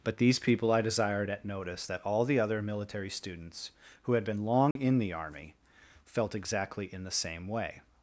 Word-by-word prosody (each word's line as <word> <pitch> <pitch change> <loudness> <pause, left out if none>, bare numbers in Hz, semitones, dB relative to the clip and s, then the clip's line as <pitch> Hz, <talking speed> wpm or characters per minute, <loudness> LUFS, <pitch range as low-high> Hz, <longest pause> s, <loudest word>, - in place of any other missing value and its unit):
But 115 - -2
these 125 +1 +6
people 115 -2 +3
I 115 0 +6
desired 105 -2 +1
at 100 0 -5
notice 95 -3 -6
that 90 -2 -5
all 105 +4 +2
the 140 -2 +4
other 110 -1 +1
military 105 -1 -5
students, 85 -4 -8 0.3
who 125 - 0
had 115 -2 +4
been 105 0 -3
long 135 +5 +4
in 130 0 +4
the 100 -6 -1
army, 80 -3 -9 0.5
felt - - -2
exactly 100 -1 -3
in 95 0 -11
the 95 - -10
same 85 +1 -1
way. 115 +2 -5
105 Hz, 195 wpm, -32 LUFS, 95-115 Hz, 0.5 s, these